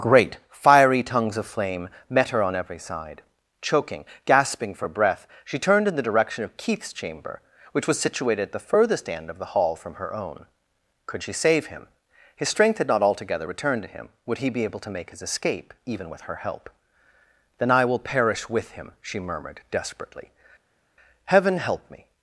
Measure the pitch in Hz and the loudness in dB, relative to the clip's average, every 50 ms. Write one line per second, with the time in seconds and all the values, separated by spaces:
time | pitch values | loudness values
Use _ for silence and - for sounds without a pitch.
0 | - 110 127 127 101 - - - _ _ - - - 143 143 143 139 131 131 127 | 6 8 8 8 8 6 -6 -18 _ _ -20 4 8 8 10 10 8 6 4 2
1 | 120 - 127 123 113 110 101 110 101 - - 113 101 95 92 90 87 90 - - | -2 0 0 0 0 0 -2 -4 -6 -6 -4 -4 -4 -4 -4 -6 -8 -12 -14 -20
2 | _ _ 127 131 127 - 131 113 101 92 92 92 87 - 87 82 - - 90 80 | _ _ 2 2 2 2 0 0 0 0 -2 -4 -6 -8 -12 -14 -10 -10 -10 -10
3 | 80 78 73 - _ _ _ _ _ _ _ _ - - 156 147 143 - - 76 | -10 -12 -16 -18 _ _ _ _ _ _ _ _ -4 0 0 0 0 0 -12 -12
4 | 71 - - - _ - 135 135 139 - - _ 120 101 92 - - 85 80 104 | -14 -18 -20 -10 _ 4 6 6 6 2 -4 _ -8 -8 -6 -8 -10 -8 0 2
5 | 107 98 87 - - _ - - _ - - 135 - 185 202 208 214 208 170 143 | 2 2 2 -2 -10 _ -20 -20 _ -8 -8 -4 2 4 4 4 4 0 -2 -2
6 | 120 113 104 113 110 - - - 107 95 _ - - - 110 - - - - - | -2 2 2 2 2 2 -2 -8 -8 -8 _ -8 -4 -4 -4 -4 -6 -14 -12 -10
7 | - 87 80 78 - - - - _ _ _ _ - - _ 147 - - 143 - | -10 -10 -10 -10 -12 -14 -14 -14 _ _ _ _ -20 -4 _ -2 0 0 0 0
8 | - 156 - - 135 120 107 101 101 - - 104 - - - 208 226 226 202 - | 0 -4 -2 -2 0 0 0 0 -2 -4 -6 -12 -2 2 4 4 4 4 2 -2
9 | - - 85 80 80 80 85 92 92 - - 104 90 82 82 82 - 90 78 90 | -2 -8 -8 -8 -8 -12 -10 -10 -12 -2 0 0 0 0 -2 -6 -10 -14 -10 -10
10 | 95 82 92 107 98 85 71 - - _ _ _ _ _ _ _ _ _ _ _ | -10 -8 -6 -8 -8 -10 -12 -14 -20 _ _ _ _ _ _ _ _ _ _ _
11 | _ - - 98 - - 98 - - 160 165 151 - - 85 71 - _ _ _ | _ -10 -10 -10 -8 -8 -8 0 2 2 2 2 0 -6 -16 -16 -18 _ _ _
12 | _ _ _ _ - _ _ - 147 - - - 214 220 220 - 156 131 120 104 | _ _ _ _ -20 _ _ -6 -6 -4 2 4 4 4 4 0 0 0 2 4
13 | 101 101 98 - 107 95 92 82 80 87 90 - - 147 131 113 92 - - - | 4 4 2 0 -4 -6 -6 -6 -6 -8 -10 -4 -2 -2 -2 -2 -6 -10 -14 -16
14 | 55 - _ _ _ 120 117 - 135 131 113 123 110 101 98 101 - 107 98 90 | -18 -18 _ _ _ -6 -6 -2 -2 -2 -2 -2 -4 -4 -6 -10 -10 -8 -10 -10
15 | 82 - - - 92 90 - - - 175 120 - - _ - _ _ 123 113 95 | -10 -12 -16 -12 -8 -8 -8 -2 -2 -2 -2 -4 -8 _ -20 _ _ -8 -8 -8
16 | 90 82 76 - - - 85 - - - - - _ - _ _ _ _ _ _ | -8 -12 -12 -14 -10 -12 -10 -8 -6 -8 -8 -8 _ -20 _ _ _ _ _ _
17 | _ _ _ _ _ _ _ _ _ _ _ _ 123 123 127 127 127 123 123 117 | _ _ _ _ _ _ _ _ _ _ _ _ 2 4 4 4 4 2 0 -2
18 | - - 131 135 120 110 101 - - - 113 110 - - - - - - _ _ | -4 -2 0 2 2 2 0 -2 -6 -4 -4 -4 -4 -4 -16 -16 -18 -18 _ _
19 | - - - 104 92 90 85 76 76 76 73 - _ _ - 90 - - - - | -14 -10 -8 -8 -6 -6 -8 -8 -8 -12 -16 -16 _ _ -4 -4 -4 -4 -12 -14
20 | - _ - - - _ _ _ _ - - _ _ _ _ _ _ _ _ _ | -16 _ -14 -18 -18 _ _ _ _ -20 -20 _ _ _ _ _ _ _ _ _
21 | _ _ _ _ _ - 185 196 185 196 185 170 131 127 95 78 _ _ - - | _ _ _ _ _ 4 4 6 6 4 -2 0 -2 -4 -4 -4 _ _ -20 -20
22 | _ _ _ _ | _ _ _ _